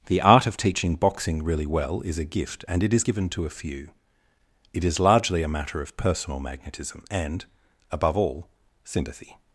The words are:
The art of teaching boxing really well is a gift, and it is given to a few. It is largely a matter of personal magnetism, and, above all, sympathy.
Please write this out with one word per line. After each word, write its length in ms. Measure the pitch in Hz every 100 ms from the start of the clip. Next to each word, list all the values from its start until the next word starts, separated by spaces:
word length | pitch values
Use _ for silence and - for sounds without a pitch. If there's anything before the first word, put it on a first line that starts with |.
| -
The 140 | 90
art 260 | 98 123 120
of 100 | -
teaching 380 | 101 92 90
boxing 480 | 80 98 - - 80
really 220 | 78 78
well 360 | 76 78 71 90
is 160 | 95 82
a 80 |
gift, 400 | 78 101 71 - -
and 160 | 90
it 100 | 104
is 100 | 113
given 280 | - 101 92
to 160 | - 78
a 40 |
few. 400 | - 78 69 73 _ _ _ _ _ _ _ _
It 100 | 87
is 160 | 87 80
largely 420 | 95 113 - 87
a 60 | 78
matter 320 | 76 71 78
of 160 | 71 -
personal 420 | 92 85 - 67
magnetism, 680 | 67 65 - - 82 - -
and, 360 | 98 78 85 - _ _ _ _
above 260 | 78 82 87
all, 320 | 90 71 - _ _ _
sympathy. 540 | - 95 69 - - - _